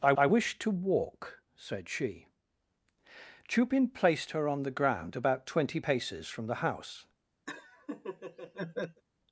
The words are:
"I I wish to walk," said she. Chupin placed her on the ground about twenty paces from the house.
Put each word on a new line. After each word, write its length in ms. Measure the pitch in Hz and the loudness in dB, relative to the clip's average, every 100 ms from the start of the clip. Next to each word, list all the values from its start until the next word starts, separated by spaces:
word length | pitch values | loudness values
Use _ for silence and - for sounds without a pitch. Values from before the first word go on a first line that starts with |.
"I 100 | 139 139 | 6 6
I 100 | 143 | 6
wish 340 | 226 - - | 6 4 -2
to 100 | 220 | -2
walk," 720 | 185 190 151 - _ - - _ _ | 0 2 2 0 _ -16 -16 _ _
said 320 | - 101 85 | -8 -8 -6
she. 400 | - 127 82 - _ _ _ _ _ _ _ _ - - - - | -4 -4 -4 -18 _ _ _ _ _ _ _ _ -20 -20 -20 0
Chupin 400 | - 254 269 247 | 2 4 2 2
placed 420 | - 180 156 - | 4 4 4 -2
her 180 | 160 147 | -2 0
on 140 | 143 | 0
the 80 | 139 | -4
ground 460 | 127 139 101 85 127 | 0 2 2 -4 -2
about 320 | 131 131 - | 0 0 0
twenty 320 | 170 135 160 | 0 0 -2
paces 500 | 143 127 - 85 80 | 0 0 -2 -10 -10
from 200 | - 113 | -8 -6
the 120 | 113 | -2
house. 480 | 160 95 - - - _ _ _ - - - - - - 196 - 180 - 170 - 165 - 165 _ _ _ _ | -2 -4 -12 -18 -20 _ _ _ -16 -16 -18 -20 -16 -12 -12 -12 -16 -16 -16 -10 -8 -6 -8 _ _ _ _